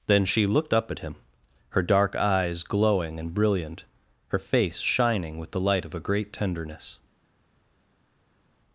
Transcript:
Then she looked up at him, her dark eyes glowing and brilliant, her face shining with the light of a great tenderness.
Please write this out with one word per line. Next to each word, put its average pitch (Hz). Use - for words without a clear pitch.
Then 101
she 101
looked 117
up 113
at 82
him, 78
her 92
dark 98
eyes 90
glowing 95
and 82
brilliant, 92
her 98
face 107
shining 98
with 82
the 92
light 95
of 80
a 90
great 101
tenderness. 82